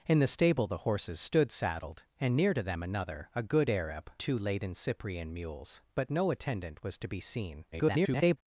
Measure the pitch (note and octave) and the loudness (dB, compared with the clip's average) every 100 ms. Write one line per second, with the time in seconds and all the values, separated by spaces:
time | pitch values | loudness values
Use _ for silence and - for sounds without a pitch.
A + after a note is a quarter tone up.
0 | - D#3 C3+ - E3+ D#3 G#2+ F2 - G#2 | 6 6 6 6 4 4 0 0 0 0
1 | - E2 - D#3+ C#3 - G2+ E2 - E2 | -2 -2 2 4 4 2 0 -2 -8 -12
2 | - _ C3 B2+ G3 C#3 F#2 E2+ F2 G2+ | -20 _ 0 4 2 2 -2 -4 -2 -4
3 | F2+ - - A#2+ G#2+ D#3 C#3 G2+ D#2+ D2+ | -4 -8 -8 -8 0 2 2 0 -2 -8
4 | - - - B2 G2+ G2+ G2 F2+ - - | -12 -6 -2 -2 0 -2 -2 -2 -4 -4
5 | G#2+ F2 D#2+ E2+ E2 D2 - - _ - | -6 -6 -6 -6 -6 -8 -10 -12 _ -4
6 | C3 D3 F#3+ C3+ - G#2+ F2 D2+ G2+ - | -2 0 0 0 -4 -4 -6 -8 -8 -6
7 | - F#2+ - B2+ F#2 D2 - D#2+ - D3+ | -6 -6 -4 -4 -6 -10 -12 0 2 4
8 | F#3+ B2+ F3 F3 | 2 4 2 2